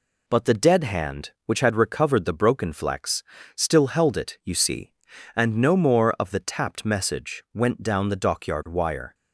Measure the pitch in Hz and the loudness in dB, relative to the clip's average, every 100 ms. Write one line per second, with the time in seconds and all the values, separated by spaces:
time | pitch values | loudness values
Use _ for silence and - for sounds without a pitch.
0 | _ _ _ 117 - 113 160 185 135 95 | _ _ _ 0 2 4 4 4 0 -4
1 | 76 71 - _ - 110 123 110 110 - | -4 -6 -14 _ -4 0 2 2 0 2
2 | 151 127 85 80 104 135 87 76 76 69 | 2 2 0 2 2 2 -6 -4 -6 -6
3 | - - _ - - - - 160 135 156 | -6 -8 _ -20 -20 -6 2 4 4 2
4 | 160 90 - - - 85 - 58 - _ | 0 0 -8 -12 -6 -2 -2 -4 -10 _
5 | _ - - - 117 110 131 190 156 117 | _ -20 -8 -2 0 2 2 4 4 4
6 | 113 - 101 98 - - 127 - 110 101 | 2 0 -4 -4 -6 -6 -6 -4 -4 -2
7 | - 67 62 - _ 101 120 - 107 98 | -2 -6 -8 -16 _ -2 -2 -2 -2 -2
8 | 101 98 98 82 - 76 80 87 82 71 | 0 0 -2 -2 -4 -6 -4 -4 -2 -4
9 | 62 _ _ | -10 _ _